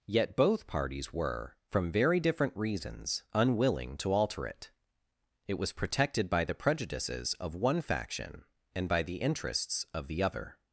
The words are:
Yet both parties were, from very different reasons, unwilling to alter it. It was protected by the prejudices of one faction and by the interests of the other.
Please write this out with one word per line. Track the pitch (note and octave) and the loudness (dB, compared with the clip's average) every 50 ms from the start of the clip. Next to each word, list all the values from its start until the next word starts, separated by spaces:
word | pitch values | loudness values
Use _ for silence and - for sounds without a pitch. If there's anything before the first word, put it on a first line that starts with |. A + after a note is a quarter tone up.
| _ | _
Yet | - G2+ A2+ G#2+ - - | 0 2 2 2 2 2
both | - C3+ F#3 A3+ G#3 - | 4 4 4 4 0 -4
parties | - - D#2 C#2 C2+ C2+ C#2 C#2 - - | -4 -2 -2 -2 -2 -4 -6 -8 -6 -2
were, | E2 D#2+ C2+ A#1+ A1+ A#1 - - _ _ _ | -2 -2 -2 -2 -4 -8 -10 -12 _ _ _
from | - G2+ F2+ E2+ | 0 2 2 2
very | D#2+ G#2 B2 D#3 F3 F3+ | 2 4 4 4 4 4
different | D#3+ E3 D#3 - D3 - - | 2 2 2 2 0 0 0
reasons, | G2 G#2+ A2 G#2 F#2+ - A2+ A2 A2 A2 - - - - _ | -2 -2 0 0 -2 -4 -6 -10 -8 -6 -6 -6 -6 -8 _
unwilling | - G#2+ A#2 C3 B2 G#2+ B2 C3+ F#2 C2 B1 B1 C#2 - | 2 4 6 6 6 4 4 2 2 0 -4 -6 -8 -4
to | - F#2+ | 0 2
alter | F#2+ G#2 G#2+ G2+ - - C2+ | 4 4 4 2 0 -6 -6
it. | G#1+ - _ - - _ _ _ _ _ _ _ _ _ _ _ _ _ _ _ | -6 -6 _ -16 -20 _ _ _ _ _ _ _ _ _ _ _ _ _ _ _
It | - G2+ | -4 -2
was | - F#2+ - | -2 -2 -4
protected | - - A#2+ - - - C#3 - - A#2 G2 F2 | -2 -4 -4 -2 2 0 0 2 2 -2 0 2
by | - E2+ E2 | 2 0 2
the | D#2 D#2+ | 0 -4
prejudices | _ - C#3+ D#3 D#3 B2 D2 C#2 B1+ - - B1 B1 B1 - - | _ 0 0 0 0 -4 -6 -6 -6 -4 -6 -6 -6 -4 -6 -6
of | - - E2+ D#2 | -4 -6 -6 -4
one | F2+ G#2 B2+ D3+ F3 | 0 2 2 2 0
faction | - - E2 B1+ A1+ - - - - E2+ E2 - - _ _ _ _ _ _ | 0 -2 -2 -2 -2 -6 -8 -8 -8 -10 -12 -16 -18 _ _ _ _ _ _
and | F#2 F#2 E2+ | -2 0 2
by | F2 E2+ | 2 2
the | D#2+ E2+ F2 | 2 0 -4
interests | - - C#3 D#3+ - - C2 - - - - - - - _ - | -2 0 -2 -2 -2 -4 -4 -4 -4 -4 -4 -6 -6 -6 _ -6
of | E2 C#2 | -6 -6
the | C#2 D#2 E2 | -4 -2 0
other. | F#2+ F#2 - A1+ G1+ - - _ _ _ | 0 0 -2 -4 -10 -10 -16 _ _ _